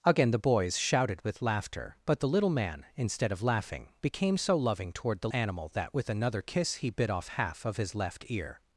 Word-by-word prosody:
Again 160 -8 +7
the 120 - +3
boys 105 -6 +3
shouted 125 0 +2
with 105 +3 -4
laughter. 110 -3 -2
But 150 - +3
the 140 - +2
Little 200 +7 +4
Man, 100 - -1
instead 115 -2 0
of 100 +1 -4
laughing, 120 -4 -1
became 195 +6 +1
so 185 0 +4
loving 105 - -1
toward 110 -2 -2
the 110 - -2
animal 95 -10 -2
that, - - -4
with 125 -4 -1
another 110 -2 -1
kiss, 175 - 0
he 125 - -3
bit 115 +3 0
off 90 -4 -3
half - - -3
of 110 -3 -2
his 105 -5 -3
left 95 -3 -4
ear. 105 -11 -5
115 Hz, 210 wpm, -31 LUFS, 100-130 Hz, -, Again